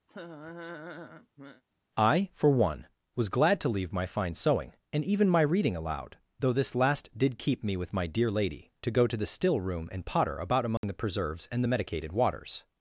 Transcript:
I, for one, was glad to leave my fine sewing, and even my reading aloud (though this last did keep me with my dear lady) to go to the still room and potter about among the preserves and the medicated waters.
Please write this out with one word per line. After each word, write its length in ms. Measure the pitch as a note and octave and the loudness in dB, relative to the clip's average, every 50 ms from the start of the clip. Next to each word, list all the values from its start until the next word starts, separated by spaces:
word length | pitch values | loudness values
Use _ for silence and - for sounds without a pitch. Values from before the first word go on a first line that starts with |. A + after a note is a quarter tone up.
| _ _ _ G#3 E3+ E3+ E3 D3 D3+ D#3+ E3+ E3+ E3 E3+ E3+ D3+ D#3 F3 D#3 D#3+ E3 G#2+ D#3 D#3 - _ _ - C3+ C#3+ A2+ A#2+ _ _ _ _ _ _ _ | _ _ _ -16 -16 -14 -14 -16 -14 -14 -14 -14 -12 -12 -12 -14 -14 -14 -14 -14 -14 -16 -18 -20 -20 _ _ -20 -20 -20 -20 _ _ _ _ _ _ _ _
I, 340 | - A2 A2 C3 F3 G3+ - _ | 2 4 4 4 2 0 -4 _
for 160 | - - D3 | 2 4 4
one, 380 | C#3 B2+ G#2 E2 D2 C2 - - _ _ _ _ _ | 6 6 2 2 0 -6 -10 -18 _ _ _ _ _
was 140 | - A2+ G2+ | -2 -2 0
glad 320 | - B2 C#3+ F3 G3 - | 2 2 4 4 2 2
to 80 | - C3+ | 0 0
leave 240 | G#2+ G2 F#2 D#2+ - | 0 0 -2 -2 -2
my 140 | F#2 F2+ | -4 -4
fine 260 | E2+ - G#2+ F#2+ F2 E2+ | -2 -2 -2 -2 -2 -2
sewing, 400 | - - D#3 C3+ F2 C2+ - - _ _ _ - | 0 2 2 2 2 -2 -6 -14 _ _ _ -4
and 100 | D3 D3+ | -2 0
even 260 | F3+ G#3 G3 G#3 F#3+ | 0 2 4 4 4
my 120 | F3 E3 | 6 4
reading 340 | D#3 C#3+ E3 G3+ F#3 B2 F2+ | 4 4 2 2 2 0 0
aloud 420 | E2 D#2+ D#2+ D#2 C#2+ B1+ - - _ _ _ _ _ | -2 -4 -4 -4 -4 -6 -12 -16 _ _ _ _ _
(though 140 | C3 C3 | 0 2
this 220 | A#2+ C3+ C3 - - | 2 2 2 2 2
last 340 | B2 B2+ C3+ C#3+ - - - - | 2 2 2 2 0 -4 -10 -2
did 220 | A2 C3 C#3 A#2+ - | 0 0 0 0 0
keep 240 | - D3+ B2+ - | 0 0 0 0
me 140 | - G#2 G2 | 0 -2 -2
with 180 | F2+ F2+ - - | -2 -4 -2 -2
my 100 | G2 F2+ | -2 -2
dear 260 | E2+ D#2 A2+ A#2+ A2+ | 0 0 2 2 2
lady) 420 | G2 G#2+ G#2 F2+ D2+ B1 - _ _ _ | 2 2 0 0 -2 -8 -14 _ _ _
to 80 | - B2 | -6 0
go 160 | A2 B2 B2 | 4 4 4
to 100 | A#2 - | 4 2
the 80 | A2 G#2 | 0 0
still 340 | - - - - F#3 D#3+ G#2+ | -2 0 2 2 2 2 2
room 300 | F2+ F#2 F2+ E2 E2 - | 0 -2 -2 -2 -4 -6
and 140 | - F#2+ - | -8 -8 -8
potter 320 | - - F3 C3+ E2+ D2 | -2 0 0 0 0 -2
about 300 | D2 F2+ F#2 B2+ C3 A#2 | -6 -2 0 0 0 0
among 200 | A2+ A2 A2 G2+ | 0 -2 -2 -2
the 140 | G2+ F#2 - | -6 -4 -4
preserves 480 | - G#2 F#2 G#2 F2+ D2+ D#2+ E2+ - - | -4 -2 0 -2 -2 -2 -4 -6 -8 -4
and 140 | - B2 B2 | -2 -2 0
the 40 | |
medicated 440 | A#2+ B2 A#2 G2 - F2 D#2 D2+ D#2 | 0 0 0 -2 -2 -4 -6 -6 -4
waters. 540 | E2 G#2+ B2 G#2 D2 A1 - - - - - _ _ _ | -2 0 0 0 -2 -4 -12 -12 -14 -14 -14 _ _ _